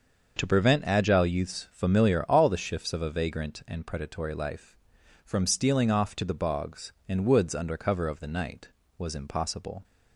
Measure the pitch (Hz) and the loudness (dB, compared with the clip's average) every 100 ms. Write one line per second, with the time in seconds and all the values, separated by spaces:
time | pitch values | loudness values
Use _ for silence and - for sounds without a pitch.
0 | _ _ _ - 92 95 110 147 - 101 | _ _ _ -8 2 4 6 4 2 2
1 | 101 95 87 90 92 - - - 90 101 | 6 4 4 0 -2 -6 -14 -4 2 4
2 | 110 85 - 143 151 90 - 82 - 85 | 4 2 2 4 4 0 -4 -6 -6 -4
3 | 80 82 82 78 76 - - 82 - 82 | -4 -2 -2 -2 -8 -10 -10 -10 -8 -8
4 | 78 - 78 76 73 80 - _ _ _ | -8 -6 -6 -4 -6 -8 -16 _ _ _
5 | _ _ _ 101 92 - 131 135 117 104 | _ _ _ -2 0 2 2 2 4 2
6 | 101 - 90 78 85 73 80 - - _ | 0 -4 -6 -2 -2 -2 -6 -12 -20 _
7 | - 95 104 131 85 78 82 80 - 92 | -4 -2 4 4 2 -4 -6 -4 -2 -2
8 | 82 76 73 85 73 - - _ _ _ | -2 -6 -6 -6 -6 -10 -20 _ _ _
9 | 85 78 69 - 82 - - - - _ | -8 -8 -6 -4 -4 -6 -10 -14 -16 _
10 | _ | _